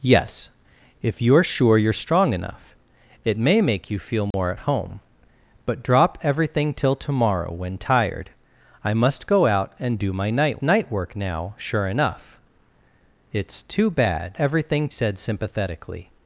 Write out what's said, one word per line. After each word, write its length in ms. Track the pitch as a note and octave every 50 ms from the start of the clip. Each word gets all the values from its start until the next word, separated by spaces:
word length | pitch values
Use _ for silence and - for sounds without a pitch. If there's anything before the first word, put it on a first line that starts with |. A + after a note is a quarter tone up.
| -
"Yes, 460 | B2+ B2 G2 - - - - - - _ _ _ _ _ _ _ _ _ _ -
if 180 | A#2 - -
you 140 | A2+ A#2 C3+
are 80 | E3 F3+
sure 340 | - - - B2+ A2+ A2
you're 160 | A2 G#2+ A2 A2
strong 400 | - - - D#3+ F3+ G3 D3+ G2+
enough. 420 | F2 F2 F2+ - - - - _ _ _ _ _ _ _ _ - _ _
It 140 | A#2 G#2
may 240 | A2 A2+ C#3 F#3+ A3+
make 300 | G#3 C#3 G#2 F#2 - -
you 80 | G#2+ F#2+
feel 260 | - - A#2+ A2 G2+
more 240 | G2+ G2+ F#2+ F#2 F2+
at 160 | F2+ - -
home. 340 | - C#3+ A2+ F2 F2+ F#2 G2 _ _ _ _ _ _ _ _ _ _ _ _ _
But 160 | - A2+ C3 A#2
drop 340 | - B2 C3 D#3+ F3+ - - -
everything 500 | D3 C3+ D3+ D#3+ D3+ - D3+ D3 D3+ C#3+
till 220 | - - C3+ C3+
tomorrow 580 | - - - C#3+ C3 A#2+ G#2+ G2 F2 E2+ E2+ E2+
when 240 | E2+ F2+ F#2 F#2+
tired. 540 | F#2+ - - C3 B2 A2 F2+ - - - - _ _ _ _ _ _ _ _ _ _ -
I 120 | G#2+ G#2+
must 320 | A2+ A#2+ C3+ C#3+ - -
go 180 | - G3+ G3 E3
out 280 | A2+ G#2 G2 G2 - _ -
and 200 | C3 B2 A#2 G#2
do 120 | G#2 G2
my 200 | F#2+ F#2+ G2 G#2+
night 320 | A2+ C3 D3+ D3 A#2 -
night 280 | C#3 C#3+ F#3 A3+ F3 -
work 240 | A#2 G2 F2 - -
now, 420 | G#2 G2+ F#2 E2+ D#2+ E2+ G2 G#2+ -
sure 300 | - - - G#2+ G2 F#2+
enough" 520 | G2 C3+ D3 G#2+ - - - - - _ _ _ _ _ _ _ _ _ _ _ _ _ _ _ _ _ _ _ -
"It's 280 | G#2 F#2+ - - -
too 280 | - - - - G#3+ A3
bad!" 480 | E3 - A#2+ G2 E2+ D#2 F2 F2+ - -
everything 500 | D3+ C#3 D3+ E3 D3+ - - D3 D#3
said 320 | C#3 - - B2 G#2+ G2+ -
sympathetically. 880 | - - A2 F#2+ A2 - _ A2 G2 F2+ E2+ - - - F2 F2 F2 _ _ _ _